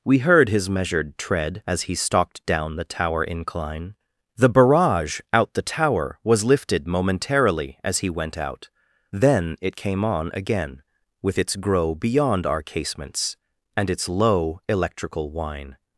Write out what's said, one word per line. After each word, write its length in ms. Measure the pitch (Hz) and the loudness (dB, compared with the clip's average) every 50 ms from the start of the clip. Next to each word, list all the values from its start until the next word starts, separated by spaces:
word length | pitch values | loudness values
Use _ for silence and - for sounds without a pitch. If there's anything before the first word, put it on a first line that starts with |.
| _ | _
We 160 | 120 135 135 | 4 4 4
heard 300 | 123 170 175 165 135 - | 6 6 6 6 6 6
his 200 | 107 104 92 95 | 2 0 0 0
measured 480 | 98 95 92 85 87 80 76 76 73 | -2 -2 -2 0 -2 -2 -2 -4 -8
tread 440 | - - - 98 85 78 76 92 104 _ | -12 -4 -2 -2 -2 -2 -4 -6 -8 _
as 160 | - 90 82 - | -4 -4 -4 -2
he 120 | - 90 | -4 -4
stalked 480 | - - - - 92 87 _ _ - _ | -4 -2 2 2 2 2 _ _ -12 _
down 300 | - 87 78 78 80 78 | -2 0 0 0 -4 -6
the 80 | 82 85 | -8 -8
tower 400 | _ - - 87 82 82 80 - | _ -4 -4 -2 -2 0 -2 -2
incline. 720 | - 85 82 82 - - 87 78 76 78 78 85 95 104 _ _ _ _ _ _ _ _ | -4 -4 -6 -8 -6 -6 -6 -6 -6 -8 -10 -10 -12 -14 _ _ _ _ _ _ _ _
The 140 | - 120 127 | 4 4 6
barrage 720 | 98 131 127 127 143 165 180 160 101 85 78 76 - - - _ | 8 6 6 8 6 4 4 2 2 0 -2 -4 -6 -10 -4 _
out 220 | - 113 107 _ _ | 2 2 2 _ _
the 80 | 107 | -4
tower 560 | - - - - 160 151 123 87 71 67 - _ _ | -4 -4 -2 -2 0 0 2 0 -2 -4 -8 _ _
was 200 | 107 117 104 104 | 2 4 4 6
lifted 440 | 120 139 143 - - 101 82 71 | 4 2 2 2 -2 -2 -2 0
momentarily 880 | 82 87 90 92 95 92 92 - - 139 139 131 104 85 78 73 67 - _ - | 0 0 0 2 0 0 -2 -2 0 0 2 2 2 2 0 -4 -8 -10 _ -6
as 160 | 98 92 - | -4 -4 -2
he 100 | - 92 | -2 -2
went 280 | 82 82 80 80 - | -2 -2 -4 -4 -4
out. 320 | 87 76 69 64 _ - _ _ _ _ _ _ _ _ _ | -6 -6 -6 -8 _ -16 _ _ _ _ _ _ _ _ _
Then 460 | - 98 113 143 139 98 85 82 80 - | -2 2 4 4 4 4 0 -2 -6 -4
it 140 | 92 95 - | -6 -6 -6
came 300 | - - 101 95 95 104 | -4 -4 -4 -2 0 -2
on 260 | 113 104 80 80 85 | -2 -2 -2 -4 -4
again, 500 | - 98 95 107 117 95 78 69 64 67 _ _ _ _ _ _ _ _ | -6 -6 -4 -2 -2 -2 -4 -6 -10 -16 _ _ _ _ _ _ _ _
with 160 | - 95 92 | -4 -2 0
its 200 | 98 90 - - | 0 -2 -2 -4
grow 380 | 98 92 101 95 90 82 80 80 | -4 -2 0 2 2 2 0 -2
beyond 520 | 80 - 117 120 143 147 131 107 92 82 | -2 -4 0 0 2 2 2 0 0 0
our 160 | 73 76 80 | -2 -2 -4
casements, 720 | 76 - - 80 73 - - - 73 69 - - - - - _ _ _ _ _ _ _ _ | -6 -6 -8 -6 -6 -6 -8 -10 -12 -10 -6 -6 -6 -6 -8 _ _ _ _ _ _ _ _
and 160 | 107 101 92 | -2 -2 -2
its 160 | 92 - - | -2 -4 -4
low 540 | - 90 95 107 113 104 90 82 80 80 92 _ - | -4 0 2 4 4 4 2 0 -2 -4 -6 _ -2
electrical 600 | 110 95 87 80 _ - - 80 - 82 76 73 | 0 0 0 -2 _ -8 -10 -8 -6 -6 -6 -6
whine. 460 | 76 82 80 76 73 71 69 69 67 _ _ _ _ | -6 -8 -8 -6 -8 -10 -12 -14 -18 _ _ _ _